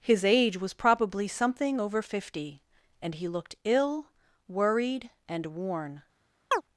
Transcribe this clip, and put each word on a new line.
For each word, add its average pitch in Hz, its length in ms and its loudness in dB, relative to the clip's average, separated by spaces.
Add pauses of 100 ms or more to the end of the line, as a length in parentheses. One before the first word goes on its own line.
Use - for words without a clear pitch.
His 196 220 4
age 220 320 4
was 185 160 -6
probably 214 540 2
something 254 520 -2
over 208 220 -2
fifty, 151 640 -8 (380)
and 165 140 -6
he 175 120 -6
looked 170 380 -6
ill, 285 420 2 (400)
worried, 233 640 0 (180)
and 165 200 -6
worn. 156 560 -6 (760)